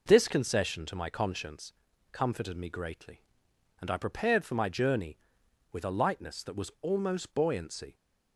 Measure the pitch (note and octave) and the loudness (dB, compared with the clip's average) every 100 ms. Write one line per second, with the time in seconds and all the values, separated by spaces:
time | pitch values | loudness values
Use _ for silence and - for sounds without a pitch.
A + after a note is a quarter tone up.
0 | - F3 - D3+ A#2+ G#2+ F2 - D#2 F#2 | 10 8 8 0 2 2 2 -4 -8 -6
1 | E2 - G#2 F2 D#2 D2+ - _ _ _ | -6 -2 -2 -2 -10 -12 -18 _ _ _
2 | _ - B2+ A#2+ F#2+ F2 F2 F2+ E2+ E2 | _ -2 -2 -2 -6 -6 -8 -6 -8 -8
3 | - - _ _ _ _ _ _ - F#2 | -16 -20 _ _ _ _ _ _ -4 -4
4 | G#2+ - A3+ A3+ - A#2 G2+ - C3 B2+ | -4 -2 2 2 2 -2 0 2 2 2
5 | E2 - _ _ _ _ _ F#2 F#2+ F#2+ | -4 -12 _ _ _ _ _ -8 -4 2
6 | D#3 F#3+ D#2 - - G2+ F#2+ _ D#3+ G3 | 0 0 -10 -10 -10 -6 -8 _ -2 -2
7 | F#3+ F#3 - - E3 A2 E2 - C#2 _ | 0 -4 -4 0 0 0 -6 -10 -14 _
8 | _ _ _ | _ _ _